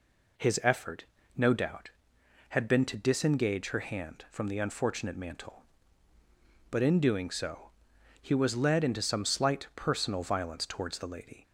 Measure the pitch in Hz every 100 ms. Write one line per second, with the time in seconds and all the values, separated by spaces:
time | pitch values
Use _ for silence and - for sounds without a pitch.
0 | _ _ _ _ 123 - 120 127 - 85
1 | - _ _ - 123 120 80 - - _
2 | _ _ _ _ _ 135 113 127 131 110
3 | 127 127 156 139 110 98 - 110 - 101
4 | 80 - - - 107 101 104 - 120 -
5 | 95 87 87 85 - - _ _ _ _
6 | _ _ _ _ _ _ - 120 131 175
7 | 143 98 90 - 85 78 - _ _ _
8 | - - - 135 131 117 147 160 147 107
9 | - 107 101 - 135 139 - - - 143
10 | - 95 87 95 85 80 - - 87 -
11 | 90 87 - - _